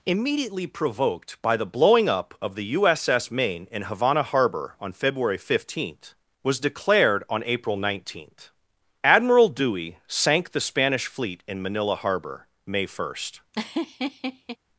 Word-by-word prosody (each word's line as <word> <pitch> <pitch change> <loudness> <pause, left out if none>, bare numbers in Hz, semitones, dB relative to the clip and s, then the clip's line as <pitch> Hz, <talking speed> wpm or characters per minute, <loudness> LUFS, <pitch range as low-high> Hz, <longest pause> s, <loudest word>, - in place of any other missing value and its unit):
Immediately 215 -1 -1
provoked 455 - -3
by - - +3
the - - -3
blowing 230 -2 +5
up - - -2
of 95 - -6
the 105 -1 -6
U 195 - +2
S 165 -1 +3
S 125 - +2
Maine 95 -8 -2
in 105 -3 -7
Havana 90 - +1
harbor - - 0
on 100 -2 -8
February 135 +5 -1
fifteenth, - - -4 0.3
was 135 0 0
declared 145 - +3
on 110 +1 -2
April 120 -3 -2
nineteenth. 100 -1 -6 0.5
Admiral 240 0 +8
Dewey 95 - -3
sank 155 +4 +2
the 145 - -1
Spanish 135 -3 +1
fleet 95 -9 -7
in 95 -2 -7
Manila 105 +2 -2
Harbor, - - -5 0.2
May 100 -1 -2
first. - - -8
125 Hz, 140 wpm, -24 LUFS, -, 0.5 s, Admiral